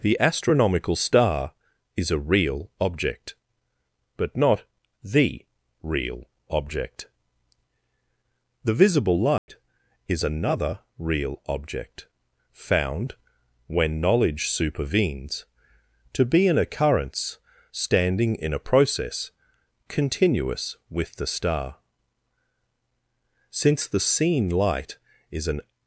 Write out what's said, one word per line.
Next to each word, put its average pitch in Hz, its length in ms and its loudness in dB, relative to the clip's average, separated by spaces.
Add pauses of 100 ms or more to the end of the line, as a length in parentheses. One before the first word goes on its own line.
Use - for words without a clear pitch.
The - 180 0
astronomical 117 760 2
star 82 560 2 (440)
is 85 140 -2
a 82 80 0
real 76 640 0
object, 82 560 -4 (800)
but 90 180 -4
not 123 300 2 (400)
"the" 120 420 0 (360)
real 62 480 -6 (180)
object; 71 600 -4 (1600)
the 113 100 0
visible 120 480 4
light 135 340 -2 (520)
is 82 160 -2
another 82 560 -2 (180)
real 73 500 -4
object, 69 600 -8 (420)
found, 82 680 -2 (520)
when 78 320 2
knowledge 90 480 2
supervenes, 76 960 -2 (720)
to 131 100 2
be 165 240 2
an 160 100 2
occurrence 95 800 0 (340)
standing 98 640 0
in 78 180 -4
a 69 60 -4
process - 720 0 (560)
continuous 135 880 0 (160)
with 82 240 -4
the 69 120 -6
star. 73 500 -4 (1700)
Since - 380 0
the 95 120 0
seen 156 480 0
light 87 500 0 (340)
is 78 160 -4
an 73 140 -2 (240)